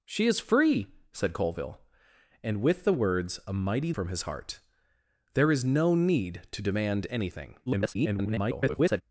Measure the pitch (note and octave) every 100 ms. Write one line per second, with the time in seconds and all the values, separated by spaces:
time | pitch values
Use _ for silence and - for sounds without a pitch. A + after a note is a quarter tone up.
0 | _ - A3+ A3 - B3 D#4+ G#3+ G2 -
1 | _ - E2 E2+ F2 E2+ C#2 - _ _
2 | _ _ _ _ A2 G#2 B2+ F3+ - D#3+
3 | G2+ F2+ F2+ - - G2 F#2+ A#2 E3 D#3+
4 | F2 F2 - C#2+ - - _ _ _ _
5 | _ _ _ C3 D3+ C#3+ B2+ C#3+ E3+ E3+
6 | F3+ D#3+ F2+ F2 - - G2+ G#2 G#2 G2+
7 | F#2 A#2+ F#2 D#2+ B1+ - - G#2 - G2+
8 | A#2+ G2 G2 A2 G#2 - - - E3+ G2
9 | _